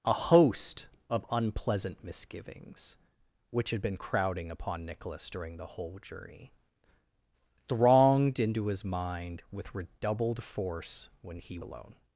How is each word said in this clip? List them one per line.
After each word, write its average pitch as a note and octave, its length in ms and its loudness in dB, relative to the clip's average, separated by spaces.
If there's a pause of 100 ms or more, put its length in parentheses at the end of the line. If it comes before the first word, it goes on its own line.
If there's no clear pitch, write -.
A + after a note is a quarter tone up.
A A2+ 100 4
host - 720 6 (240)
of A#2 180 -2
unpleasant G#2 720 -2
misgivings, - 960 -10 (540)
which A#2+ 180 -2
had G#2+ 140 -2
been G2 140 -2
crowding F#2 520 -2
upon E2 340 -6
Nicholas D#2+ 460 -10
during E2+ 280 -8
the E2 200 -12
whole F2 220 -8
journey, - 540 -16 (1160)
thronged C3 720 6
into A2 260 2
his G2+ 180 -2
mind F2 680 -4
with - 240 -10
redoubled A2 680 -2
force - 680 -6 (120)
when F2 160 -12
he F2 260 -12
alone. - 320 -14 (200)